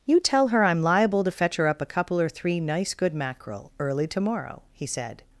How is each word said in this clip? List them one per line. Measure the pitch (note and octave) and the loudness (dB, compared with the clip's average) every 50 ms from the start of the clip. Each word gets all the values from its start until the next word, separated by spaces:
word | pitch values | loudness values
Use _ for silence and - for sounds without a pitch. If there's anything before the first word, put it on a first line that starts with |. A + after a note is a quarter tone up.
| _ | _
You | - D4+ F4+ | 4 2 4
tell | - - - C4+ C4+ | 4 4 2 4 4
her | B3 A3+ A3+ G#3 | 4 4 4 4
I'm | F#3 E3+ E3 | 4 2 2
liable | D#3+ E3 F3 G3 A3 G#3+ G3 G3 F#3+ | 2 2 4 4 4 4 2 0 0
to | F#3 | 0
fetch | - - F3 E3+ - | 0 0 -2 0 0
her | - D#3+ | 0 0
up | D#3 D3+ - | 0 0 -2
a | D3 | -6
couple | - - F3+ F3 - F3+ F3 | -4 -4 -4 -2 0 0 0
or | E3 D#3+ | 0 -2
three | - - - F3 F3 F3 | -4 -4 -4 -2 -2 -2
nice | E3 D3+ D3+ F3 G3 - - | -2 -2 -2 -2 -2 -4 -2
good | - F#3 F3+ D#3 | -2 -2 -2 0
mackerel | D3+ C#3 C3 B2+ _ - - G#2 G2+ - - _ - | -2 -6 -6 -8 _ -12 -12 -12 -12 -12 -16 _ -4
early | D3 C#3 C3+ C#3+ D#3 | -4 -2 0 -2 -2
tomorrow," | D#3+ - G3 G3 G#3+ A#3 G3 C3 - - - _ _ _ | -2 -2 -2 -2 -2 -2 -4 -6 -10 -14 -16 _ _ _
he | - D3 | -12 -8
said. | - - C3+ A#2+ A2+ G#2+ - - _ _ _ | -6 -6 -6 -8 -8 -12 -16 -20 _ _ _